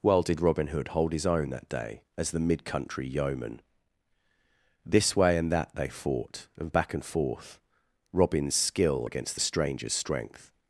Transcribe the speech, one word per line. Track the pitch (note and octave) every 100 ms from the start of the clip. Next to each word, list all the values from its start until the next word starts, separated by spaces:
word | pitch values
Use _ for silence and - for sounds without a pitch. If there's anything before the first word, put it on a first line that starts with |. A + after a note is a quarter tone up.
Well | G#2 F#2+
did | F2 D#2+
Robin | E2+ D#2 D2
Hood | D#2 -
hold | D#2+ D#2+
his | D#2
own | F2+ E2+ C#2
that | B1+ -
day | B1+ A1+ G#1+ _ -
as | E2
the | E2
mid | E2 E2
country | - C#2+ C2+ - C2+
yeoman. | C2+ C#2+ C2+ A1+ A#1 _ _ _ _ _ _ _ _ _ _ _ _
This | - G2+ -
way | - F2+ E2+
and | E2
that | E2 -
they | - C2+
fought, | - C#2+ B1+ A#1 - - -
and | E2
back | E2 -
and | D2+
forth, | - E2 C2+ A1+ - - _ _ _ _ _
Robin's | F2+ F2 D#2 C#2+
skill | - - - E2+ C2+
against | A#1 C2 -
the | -
stranger's | - E2+ C#2+ C2+ A#1
strength. | - - C#2 G#1+ - - _